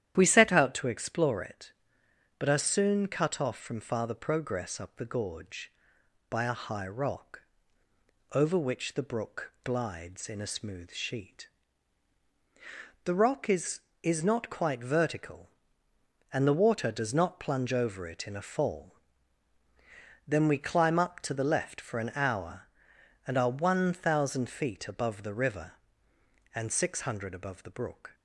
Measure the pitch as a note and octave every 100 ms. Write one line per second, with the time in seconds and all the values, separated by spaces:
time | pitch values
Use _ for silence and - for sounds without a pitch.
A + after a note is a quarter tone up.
0 | _ - F#3 A#3 A3 F3+ C3 - B2 G#2+
1 | - - D3+ G2+ - - - _ _ _
2 | _ _ _ _ C#3 D3 - - G3+ G3+
3 | G3 - D#3+ - C3+ - - A2+ - A#2+
4 | A#2 A#2 - D#3+ D3+ F#2 F2 - G2 -
5 | A#2 B2+ G2+ D#2+ E2+ - - _ _ _
6 | _ _ _ A2+ A#2+ A#2 - G#2+ F#2+ A2
7 | C#3 F2 _ - _ _ _ _ _ _
8 | _ _ _ C3+ D#3 F#3 C3 B2 - -
9 | B2+ A#2 G#2 - - _ - B2 A#2 E2+
10 | F2 F#2 - G#2 G#2 - G#2+ F#2 E2+ -
11 | - A#2+ F#2+ - - _ _ _ _ _
12 | _ _ _ _ _ _ - - - _
13 | - F3+ A#3 C4+ - F#3 - - _ _
14 | E3 E3 F3 A3+ - - E3 B2 B2 D#3
15 | D#3+ G2+ - E2+ F2 _ _ _ _ _
16 | _ _ _ C3+ C#3 D3 A3 G#3+ A#2 G#2+
17 | A2 C#3 F3 - - C3+ B2 B2+ A#2+ F#2+
18 | E2+ E2 - G2+ - - C3+ D#2 E2+ _
19 | _ _ _ _ _ _ _ _ - -
20 | - - - D3 D#3 C#3+ - F3 D#3+ E3
21 | F3 - - C#3 C#3 D#3+ - - - A#2
22 | A#2 C#3+ C#3 G#2+ E2+ F#2 - _ _ -
23 | - _ - C3 B2 C3+ F3 F#3 F#3 F3
24 | E3 D3+ C#3 C3+ A#2+ - C#3 G2 - G2+
25 | A#2 G2+ G#2 G2+ C3 G2 D#2+ - _ _
26 | _ _ _ _ _ A2+ A2+ - F3 -
27 | - G#2+ F#2+ F2+ G2 F#2 - - F#2 -
28 | - _